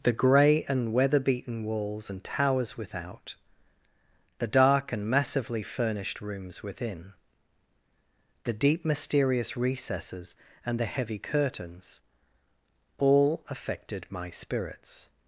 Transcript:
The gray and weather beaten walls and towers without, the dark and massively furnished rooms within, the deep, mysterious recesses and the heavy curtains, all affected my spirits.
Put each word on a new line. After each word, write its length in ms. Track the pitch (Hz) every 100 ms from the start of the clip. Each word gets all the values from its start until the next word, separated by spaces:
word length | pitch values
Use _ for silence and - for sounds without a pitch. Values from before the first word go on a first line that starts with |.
The 80 | -
gray 540 | 117 127 135 147 151 -
and 240 | 131 117
weather 260 | 117 135 143
beaten 440 | 131 123 - 113
walls 480 | 110 110 104 107 -
and 140 | 98
towers 540 | - - 143 131 120 -
without, 580 | 104 90 85 95 - - _ _ _ _ _ _ _ _ _ _
the 80 | 110
dark 460 | 131 131 139 -
and 120 | 107
massively 560 | 104 131 139 139 120 117
furnished 600 | 101 - 117 104 95 -
rooms 420 | 104 98 92 -
within, 520 | 104 - 117 87 90 - _ _ _ _ _ _ _ _ _ _ _ _
the 80 | -
deep, 320 | 107 139 165
mysterious 720 | 160 147 - 147 135 123 117 123
recesses 800 | 123 131 - 92 - 92 87 - - -
and 140 | - 117
the 60 |
heavy 340 | 110 - 107 104
curtains, 840 | - 147 139 - 87 87 - - _ _ _ _ _ _ _ _ _ _
all 440 | 139 139 143 165 -
affected 580 | 131 - 95 - 98 -
my 220 | 95 87
spirits. 760 | - - 123 85 - - - - _